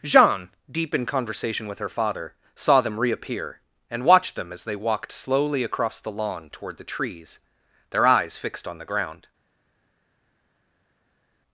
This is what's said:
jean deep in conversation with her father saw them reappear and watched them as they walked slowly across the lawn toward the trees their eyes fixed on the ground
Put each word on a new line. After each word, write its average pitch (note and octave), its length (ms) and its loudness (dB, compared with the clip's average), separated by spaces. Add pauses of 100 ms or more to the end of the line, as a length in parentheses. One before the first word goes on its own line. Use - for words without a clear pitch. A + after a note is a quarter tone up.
jean C#3 460 6 (200)
deep D#3 260 -4
in B2+ 100 0
conversation A2+ 600 -2
with G2+ 100 -6
her G2+ 120 -6
father F#2+ 440 -2 (220)
saw C3+ 260 6
them A2 180 -4
reappear A2+ 600 -4 (300)
and A#2+ 160 -6
watched F3 300 6
them F2 160 -8
as F2 120 -10
they G#2+ 120 -4
walked G#2+ 360 -4
slowly C#3 520 -2
across A2+ 360 -2
the A2 120 -8
lawn G2+ 380 -6
toward F3 280 -10
the - 60 -16
trees F2+ 560 -8 (520)
their A2+ 160 4
eyes G2+ 300 4
fixed - 300 -8
on F2 120 -8
the E2 60 -10
ground E2+ 420 -4 (2250)